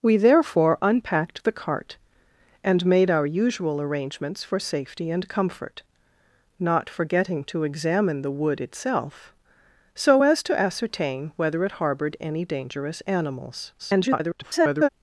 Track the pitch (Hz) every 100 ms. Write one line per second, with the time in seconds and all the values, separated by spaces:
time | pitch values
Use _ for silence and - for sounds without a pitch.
0 | 226 220 226 311 294 175 160 165 196 240
1 | - 160 165 - - - - 147 - -
2 | _ _ _ _ _ _ 196 180 180 185
3 | 190 160 147 170 240 - 165 147 147 147
4 | 135 - 147 202 - 190 - 147 131 -
5 | 165 170 - - 185 - - - _ _
6 | _ _ _ _ _ _ 170 165 - -
7 | 160 180 185 160 143 170 151 147 160 185
8 | 202 143 139 139 151 143 123 - 254 214
9 | 143 - - _ _ _ _ _ _ -
10 | - 269 277 311 - - 190 - 226 -
11 | 147 131 151 - 160 165 196 - 156 139
12 | 151 - 160 156 175 139 131 143 143 165
13 | - 190 151 131 123 - - _ - 196
14 | 190 - 170 - - - 302 285 294 _